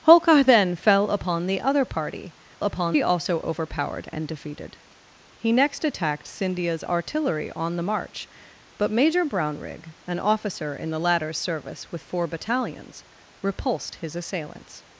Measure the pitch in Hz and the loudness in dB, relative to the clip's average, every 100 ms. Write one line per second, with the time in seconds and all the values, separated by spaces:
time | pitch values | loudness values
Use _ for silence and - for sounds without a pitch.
0 | - 339 339 302 262 233 185 175 - 196 | 10 8 10 6 8 6 6 2 4 4
1 | 208 190 185 170 180 190 - 196 262 - | 4 0 0 -2 0 0 0 0 0 -2
2 | 151 - - - - - 190 - 170 175 | -4 -8 -12 -16 -20 -4 -4 -2 0 2
3 | - 175 - 165 - 160 160 - 139 - | 2 0 0 -2 -2 -4 -4 -4 -4 -6
4 | - - 156 156 147 147 - - - - | -8 -8 -6 -8 -10 -10 -14 -16 -20 -20
5 | - - - - 226 240 285 - 302 - | -20 -20 -20 -4 0 2 2 0 -4 0
6 | 160 147 - - 185 180 170 165 - 175 | -2 -2 -8 -4 -2 0 -2 -2 -2 -2
7 | - 311 294 156 151 - 165 175 175 208 | -2 -2 -2 -2 -4 -4 -4 -2 -2 -4
8 | - - - - - - - - 208 220 | -6 -12 -16 -18 -20 -20 -20 -4 0 4
9 | 302 349 320 208 151 147 82 - 165 - | 4 2 0 0 -2 -4 -8 -12 -14 -16
10 | - 175 208 214 - - 151 139 160 160 | -6 -2 0 0 -2 -6 -6 -4 -4 -2
11 | 175 170 156 160 - 160 - 160 - 165 | 0 0 -2 -6 -4 -4 -6 -12 -10 -12
12 | - 180 165 160 - 247 214 - - - | -6 -4 -4 -4 -2 -2 -2 -6 -14 -18
13 | - - - - 196 - 269 160 - - | -20 -20 -20 -4 -4 -2 -2 -2 -4 -8
14 | 160 170 175 180 151 - - - - | -8 -6 -6 -6 -6 -12 -18 -20 -20